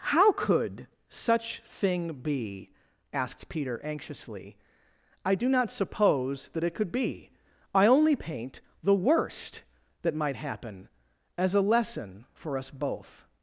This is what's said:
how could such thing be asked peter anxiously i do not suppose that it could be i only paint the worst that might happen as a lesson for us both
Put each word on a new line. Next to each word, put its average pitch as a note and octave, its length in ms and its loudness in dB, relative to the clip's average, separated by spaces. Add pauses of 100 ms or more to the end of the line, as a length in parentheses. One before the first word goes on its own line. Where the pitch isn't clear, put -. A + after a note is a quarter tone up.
how F4+ 260 6
could B2+ 560 0 (220)
such - 520 -2
thing F3+ 520 -2
be B2 580 -4 (420)
asked - 360 -4
peter C3 340 -4
anxiously B2+ 760 -10 (680)
i F#3+ 120 2
do A#3 120 -2
not B3+ 240 2
suppose C#3 840 0
that D#3+ 100 0
it E3+ 100 0
could F#3+ 180 -2
be F#3 380 -4 (440)
i G3 120 6
only D4 300 6
paint C3+ 480 -6 (200)
the G3 140 4
worst - 680 0 (380)
that D#3+ 140 0
might D3 200 0
happen A2 540 -8 (480)
as F3+ 160 2
a G3+ 80 6
lesson D3+ 720 0
for C#3 240 -6
us B2+ 140 -6
both C3 540 -6 (180)